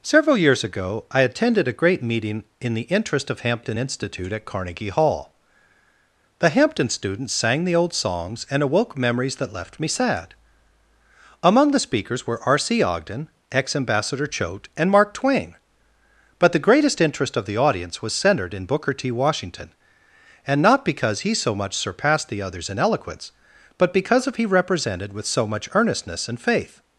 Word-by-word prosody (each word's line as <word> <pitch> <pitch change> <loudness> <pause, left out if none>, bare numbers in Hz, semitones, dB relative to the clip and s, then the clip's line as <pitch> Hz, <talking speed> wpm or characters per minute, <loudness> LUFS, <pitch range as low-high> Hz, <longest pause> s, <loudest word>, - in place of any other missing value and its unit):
Several 305 -1 +5
years 145 - +4
ago 105 -1 -6
I 135 - +4
attended 215 - +2
a 125 - -1
great 170 0 +2
meeting 110 -2 -4 0.2
in 120 -2 -4
the 115 +1 -5
interest 175 -8 -1
of - - -5
Hampton 120 -2 -3
Institute 115 -8 -6
at 110 0 -7
Carnegie 95 +1 -7
Hall. 155 +8 0 1.0
The - - +5
Hampton 295 - +3
students 100 +2 -4
sang 130 +10 +1
the 175 -2 +1
old 170 0 +2
songs 90 - -3
and 140 +1 0
awoke 180 - +1
memories 125 +1 -1
that - - -6
left - - -11
me 155 +1 -3
sad. 250 +9 -2 1.1
Among 285 +3 +7
the 275 -5 +2
speakers 120 +4 -4
were 115 0 -4
R 135 +3 +5
C. 230 +11 +1
Ogden, 90 - -4 0.2
ex 135 +2 0
Ambassador 130 +3 -1
Choate, 100 -8 -6
and 165 +4 +2
Mark 205 +1 +6
Twain; 265 +4 -1 0.8
but - - +5
the - - 0
greatest 290 - +5
interest 140 -4 0
of - - -1
the 105 0 -6
audience 90 - 0
was 110 0 -4
centered 185 - +2
in 95 -2 -9
Booker 140 +2 -2
T. 130 -1 -5
Washington, 125 - -3 0.7
and 140 +1 +2
not 270 - +6
because 135 - -1
he 210 +3 -1
so 220 - 0
much 100 -1 -5
surpassed 155 +7 0
the 105 -3 -6
others 95 -4 -7
in - - -6
eloquence, - - -2 0.5
but 180 -1 +3
because 230 +8 +2
of 275 - -4
he 230 - 0
represented 180 - 0
with 105 +1 -10
so 110 - +1
much 105 0 -6
earnestness 85 +7 0
and 120 0 -7
faith. - - -1
135 Hz, 175 wpm, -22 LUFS, 110-175 Hz, 1.1 s, Among